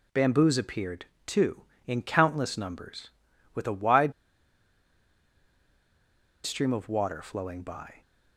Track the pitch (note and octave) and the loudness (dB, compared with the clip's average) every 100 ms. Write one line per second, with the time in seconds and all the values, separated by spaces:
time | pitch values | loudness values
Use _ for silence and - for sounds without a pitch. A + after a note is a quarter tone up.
0 | _ C3+ C3+ B2 D#3+ B2+ G#2+ - F#2 F2+ | _ 2 4 6 4 4 -2 -6 -6 -8
1 | - _ - G#3 C#3+ - _ _ - A#2+ | -14 _ -4 2 2 0 _ _ -6 -4
2 | - D#3+ D#3+ D3 - - F#2+ E2+ - - | 0 4 4 2 -4 -4 -8 -10 -14 -16
3 | - _ _ _ _ - A2+ G2 G#2+ C3 | -20 _ _ _ _ -8 -6 -2 4 6
4 | D3 - _ _ _ _ _ _ _ _ | 4 -4 _ _ _ _ _ _ _ _
5 | _ _ _ _ _ _ _ _ _ _ | _ _ _ _ _ _ _ _ _ _
6 | _ _ _ _ - - C3+ A#2 G2 G#2+ | _ _ _ _ -10 -2 0 0 -2 0
7 | G2 D#2+ - G2+ F#2 F2+ F2 E2+ - - | 0 -4 -8 -8 -6 -8 -10 -12 -14 -20
8 | _ _ _ | _ _ _